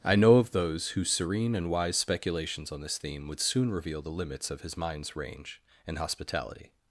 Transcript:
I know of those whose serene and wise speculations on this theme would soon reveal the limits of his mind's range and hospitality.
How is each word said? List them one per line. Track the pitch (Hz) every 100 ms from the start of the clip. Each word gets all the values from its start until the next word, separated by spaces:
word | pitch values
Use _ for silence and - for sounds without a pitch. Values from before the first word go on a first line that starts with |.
I | -
know | 101 110 123
of | 113
those | 92 85 80 -
whose | 98 87
serene | - 87 104 117
and | 107 85
wise | 85 87
speculations | - - 87 92 82 80 - 78
on | 76
this | 73 -
theme | 73 73 73
would | 76
soon | - 131 123
reveal | 92 85 78
the | 76
limits | 82 80 69 -
of | 71
his | 82
mind's | 82 82 76 76
range | 78 67 73 73 - _ _
and | - 80
hospitality. | 82 - - 80 60 - - _ _